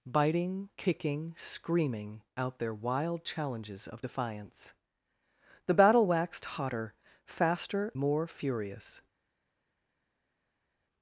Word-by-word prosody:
Biting, 175 +8 +1
kicking, 165 -2 -2
screaming 110 -11 -2
out 130 0 -3
their 115 -2 -3
wild 135 +10 -2
challenges 115 - -5
of 115 0 -12
defiance 115 -6 -7 1.0
the 180 - +5
battle 215 +2 +9
waxed 170 -1 0
hotter, 115 -6 -4 0.3
faster 185 +5 0
more 145 +4 +1
furious. 115 -11 -6
145 Hz, 85 wpm, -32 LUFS, 115-170 Hz, 1.0 s, battle